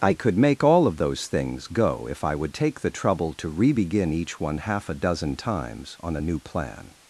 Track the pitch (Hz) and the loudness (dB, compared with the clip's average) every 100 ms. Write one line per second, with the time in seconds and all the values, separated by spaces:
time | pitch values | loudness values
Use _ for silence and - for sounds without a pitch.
0 | 98 190 120 92 143 139 147 170 139 78 | 4 4 2 6 4 6 6 6 4 2
1 | 76 67 - 87 65 65 - 87 101 60 | -2 -2 -2 -2 -2 -4 -4 0 2 0
2 | 58 71 78 76 78 - 151 151 92 - | -6 -4 -2 -2 -4 -2 -2 -2 -6 -2
3 | 113 87 82 76 85 78 127 131 87 101 | 0 0 -2 -4 -6 2 2 4 0 0
4 | 87 80 85 - 78 76 104 101 - 73 | 0 0 -4 -6 -4 -4 -4 -4 -6 -4
5 | 90 82 78 67 - 95 60 55 65 - | -2 -2 -4 -4 -4 -4 -6 -10 -14 -12
6 | 85 76 78 80 - 90 65 50 50 - | -6 -4 -2 -4 -4 -6 -6 -10 -20 -20